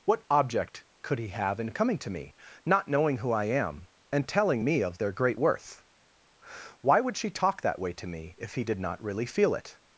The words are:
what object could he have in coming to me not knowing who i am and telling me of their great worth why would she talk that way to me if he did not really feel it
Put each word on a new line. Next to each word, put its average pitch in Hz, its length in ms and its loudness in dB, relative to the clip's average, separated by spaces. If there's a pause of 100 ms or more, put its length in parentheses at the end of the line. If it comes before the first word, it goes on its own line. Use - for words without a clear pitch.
what 220 260 2
object 117 540 2 (180)
could 131 160 -2
he 110 100 -6
have 101 300 0
in 113 120 -4
coming 226 280 0
to 110 120 -8
me 73 240 -8 (300)
not 196 220 2
knowing 143 300 2
who 113 160 -2
i 107 120 2
am 101 440 -2 (240)
and 143 140 0
telling 165 380 2
me 135 200 2
of 90 160 -4
their 101 140 -2
great 127 260 0
worth - 480 -2 (960)
why 147 200 6
would 254 160 -2
she 208 140 -4
talk - 320 0
that - 160 0
way 90 160 -4
to - 120 -10
me 85 300 -8
if - 180 -10
he 123 100 -2
did 107 160 -2
not 92 220 -4
really 107 240 -4
feel 180 280 2
it - 240 -8 (200)